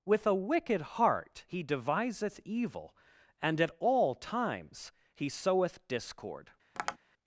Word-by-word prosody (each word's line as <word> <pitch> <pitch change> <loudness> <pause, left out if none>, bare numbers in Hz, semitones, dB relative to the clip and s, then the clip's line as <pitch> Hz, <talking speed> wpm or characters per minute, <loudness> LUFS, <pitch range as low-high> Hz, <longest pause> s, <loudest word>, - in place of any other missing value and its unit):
With 215 +2 +3
a 210 - +6
wicked 215 - +1
heart 230 -1 +1
he 180 0 -5
deviseth 160 - -1
evil, 225 +3 -5 0.4
and 160 +1 +2
at 165 -2 +4
all 240 +6 +5
times 210 - -4 0.2
he 145 - -3
soweth 185 +3 +1
discord." 120 -4 -7
190 Hz, 115 wpm, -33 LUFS, 160-225 Hz, 0.4 s, a